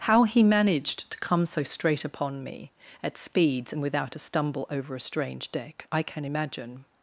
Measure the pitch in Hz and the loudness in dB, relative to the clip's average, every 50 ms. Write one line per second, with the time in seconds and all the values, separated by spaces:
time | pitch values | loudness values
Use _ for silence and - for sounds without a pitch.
0 | - - 220 233 240 220 - 240 220 208 214 208 208 208 175 143 135 - - - | 4 6 6 6 6 6 6 6 8 8 8 6 6 4 4 2 0 -2 -4 -4
1 | - _ - - - - 185 170 175 165 - 160 143 - - - - 160 151 143 | -6 _ -10 -10 0 0 2 2 2 2 0 -2 -2 -4 -4 0 2 0 2 2
2 | - 139 - - 147 139 139 135 131 127 - - - 139 _ _ - - - - | -2 -8 -4 -4 -4 -4 -4 -8 -10 -10 -12 -12 -16 -18 _ _ -20 -20 -16 -8
3 | - 156 - - - - _ 190 175 151 131 127 123 - - 151 143 143 143 143 | -8 -6 -6 -6 -10 -2 _ 4 4 4 2 0 -4 -4 -6 -4 -2 -2 -2 -2
4 | 135 107 - 151 - - - 160 147 147 139 139 - - 147 139 131 147 - 131 | -4 -4 -6 -8 -8 -2 -2 0 0 0 -2 -4 -6 -4 -6 -6 -6 -6 -10 -8
5 | - - - 160 139 131 131 127 - - - 147 117 156 - - - _ - 156 | -8 -6 -4 -4 -4 -4 -6 -10 -10 -6 -6 -8 -8 -8 -16 -18 -10 _ -2 -2
6 | 160 - - 156 147 139 147 151 156 147 - - 120 120 123 131 135 _ _ _ | -2 -4 -6 -8 -6 -4 -2 -4 -4 -4 -6 -10 -10 -12 -14 -16 -18 _ _ _